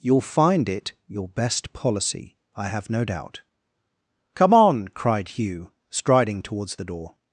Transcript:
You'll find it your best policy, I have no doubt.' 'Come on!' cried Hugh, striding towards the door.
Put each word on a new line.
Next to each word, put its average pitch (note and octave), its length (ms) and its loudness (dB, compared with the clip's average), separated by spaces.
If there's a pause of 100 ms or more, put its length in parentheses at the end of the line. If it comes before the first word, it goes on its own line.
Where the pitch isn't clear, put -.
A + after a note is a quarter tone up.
You'll C3 160 4
find D#3 480 2
it G2 260 -6 (140)
your G2 220 -8
best - 420 -4
policy, - 640 -4 (200)
I G2+ 120 -6
have G2+ 220 -6
no A2+ 160 0
doubt.' F2+ 360 -8 (920)
'Come F#3 200 4
on!' F3 360 6
cried G#2+ 400 -2
Hugh, F2+ 420 -6 (180)
striding A2+ 520 2
towards G2+ 340 -8
the G2 100 -12
door. E2+ 320 -12 (160)